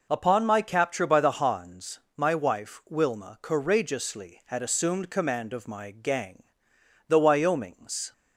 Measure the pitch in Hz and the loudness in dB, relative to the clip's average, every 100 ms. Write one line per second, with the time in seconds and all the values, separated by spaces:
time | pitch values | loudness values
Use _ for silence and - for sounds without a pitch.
0 | _ 147 180 202 220 220 214 180 175 - | _ 0 2 4 4 2 2 0 0 -2
1 | 170 151 147 127 135 98 90 90 - - | 2 4 4 2 0 0 -8 -16 -16 -16
2 | _ - 147 165 143 107 104 - _ 156 | _ -4 -2 0 0 0 -6 -18 _ 0
3 | 151 110 95 107 - 156 139 214 156 131 | 0 0 -12 -18 -4 -2 2 0 0 -6
4 | - 110 92 - _ 123 120 - 170 185 | -8 -10 -16 -20 _ -8 -4 -2 -2 -2
5 | 180 202 156 120 113 120 110 104 101 107 | -4 -4 -2 -4 -6 -10 -10 -12 -12 -8
6 | 123 135 95 90 _ _ _ _ _ _ | -4 -4 -4 -16 _ _ _ _ _ _
7 | _ 160 151 147 170 165 95 - - - | _ 4 6 4 2 0 -6 -14 -12 -10
8 | - _ _ | -10 _ _